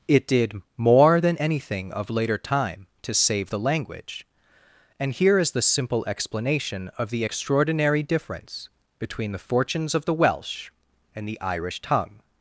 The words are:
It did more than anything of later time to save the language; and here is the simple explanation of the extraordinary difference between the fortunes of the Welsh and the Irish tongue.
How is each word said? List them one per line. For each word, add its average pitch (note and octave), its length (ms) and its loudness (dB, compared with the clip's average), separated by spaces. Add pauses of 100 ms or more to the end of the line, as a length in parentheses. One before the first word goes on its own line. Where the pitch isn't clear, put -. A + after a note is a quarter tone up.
It C#3 180 6
did A2+ 360 0 (160)
more C3+ 440 8
than E3+ 160 2
anything C#3 560 -4
of G#2 180 -6
later A2+ 300 0
time G2 480 -4 (160)
to B2 100 -6
save G2+ 380 0
the G#2 80 -4
language; C3 640 -4 (760)
and C#3 140 -2
here F#3+ 260 4
is F3 120 2
the B2 100 0
simple A#2+ 460 0
explanation G#2+ 920 -4
of A2+ 140 -4
the A#2 140 -2
extraordinary D3+ 800 0
difference - 680 -6 (300)
between A2 320 -6
the G2 80 -6
fortunes D3 560 -2
of D#3+ 100 0
the E3+ 80 0
Welsh C3+ 560 0 (460)
and G#2 120 -6
the G#2+ 140 -6
Irish F2+ 400 -4
tongue. G#2 400 -2 (200)